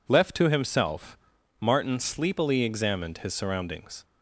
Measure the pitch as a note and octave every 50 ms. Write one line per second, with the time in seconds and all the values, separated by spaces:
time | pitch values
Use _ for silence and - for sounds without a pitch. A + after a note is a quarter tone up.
0 | _ - B2+ D#3+ F#3 - - - F3 D#3 D3+ C#3+ C3 - - C3+ G#2 D#2 D#2 -
1 | - - - _ _ _ _ _ _ _ _ _ G#2+ A2+ B2+ C#3+ - C3 B2+ A#2+
2 | - - - - D#3 F#3 F#3+ - D#3+ C#3+ C3+ C3 A#2+ A2+ A2 G#2 A2 G#2 G2+ F#2
3 | F2 E2 D#2+ - - G2+ - - G#2 G2 F#2+ F#2 F2+ E2+ D#2+ - - - - -
4 | - _ _ _